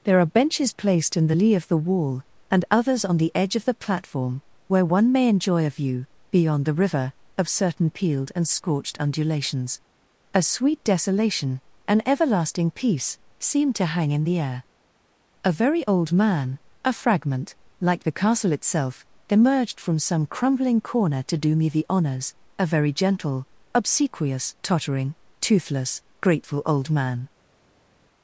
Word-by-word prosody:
There 185 -2 +5
are 175 - +5
benches 255 - +2
placed 180 -7 +1
in 160 -2 +3
the 160 - +2
lee 210 +6 +5
of 175 - -3
the 170 - +1
wall, 155 -6 -1 0.3
and 185 -2 +4
others 235 +2 +3
on 175 -3 +1
the 160 0 +1
edge 195 +4 0
of 225 - -2
the 255 - +1
platform, 135 - -5 0.3
where 190 -1 +4
one 190 +8 +4
may 260 -1 +4
enjoy 185 -6 +2
a - - -1
view, 130 -3 -4 0.2
beyond 155 -6 +2
the 155 - +1
river, 150 -6 0 0.3
of 185 -4 0
certain 175 -3 +1
peeled 145 -7 -2
and 170 -1 0
scorched 150 -2 0
undulations. 145 -3 -2 0.5
A 190 - +4
sweet 280 - +2
desolation, 190 -8 +1 0.3
an 210 +2 +4
everlasting 195 - +1
peace, 210 - -1 0.2
seemed 285 -5 +2
to 190 - +1
hang 160 -2 -1
in 150 +1 0
the 175 +1 0
air. 130 -5 -4 0.8
A 185 - +4
very 285 - +1
old 175 -5 +1
man 170 -9 +1 0.2
(a 260 -1 +2
fragment, 155 - -1 0.2
like 180 -1 0
the 160 - -3
castle 210 -2 +2
itself) 140 -3 -1 0.2
emerged 240 +3 +4
from 165 -4 -1
some 155 0 +1
crumbling 255 - +1
corner 185 - -1
to 170 - -3
do 155 0 +1
me 160 0 +2
the 155 0 -1
honors, 145 -8 -1 0.2
a 195 - +1
very 150 -3 +1
gentle, 150 -6 -1 0.3
obsequious, 160 - +1
tottering, 140 -6 -1 0.3
toothless, 140 - +1 0.2
grateful 150 -5 0
old 140 -3 0
man. 130 -4 -2
170 Hz, 155 wpm, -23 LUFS, 145-205 Hz, 0.8 s, There